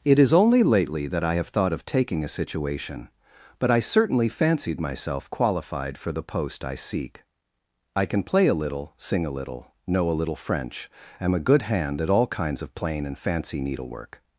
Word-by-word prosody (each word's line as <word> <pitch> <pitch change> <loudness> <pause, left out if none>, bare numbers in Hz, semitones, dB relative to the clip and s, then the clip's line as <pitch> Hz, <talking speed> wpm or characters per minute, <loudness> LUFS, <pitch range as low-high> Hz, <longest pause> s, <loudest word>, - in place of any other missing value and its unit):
It 140 -1 +6
is 145 +1 +7
only 230 +8 +8
lately 80 - +2
that 85 +3 -3
I 80 0 +1
have 85 - -2
thought 95 -3 +1
of 80 0 -5
taking 110 - 0
a 75 - -5
situation, 70 -5 -5 0.5
but 125 - +1
I 120 -1 +6
certainly 125 - +3
fancied 150 - 0
myself 70 -1 -4
qualified 70 0 -2
for - - -6
the - - -5
post - - -5
I 65 - -5
seek. 65 - -6 0.7
I - - +2
can 100 - 0
play 190 0 +4
a - - +4
little, 75 -2 -5
sing 85 - -2
a - - -4
little, 65 -2 -9
know 90 -2 +1
a 80 - +1
little 80 -1 -2
French, - - -5 0.3
am 90 +1 +1
a 90 - 0
good 140 - +5
hand 75 -10 -2
at 80 - -1
all 120 +5 +5
kinds 75 -4 -4
of - - -9
plain 75 -3 -4
and 70 -1 -8
fancy 80 -3 -3
needlework.' 65 -2 -7
80 Hz, 195 wpm, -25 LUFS, 70-115 Hz, 0.7 s, only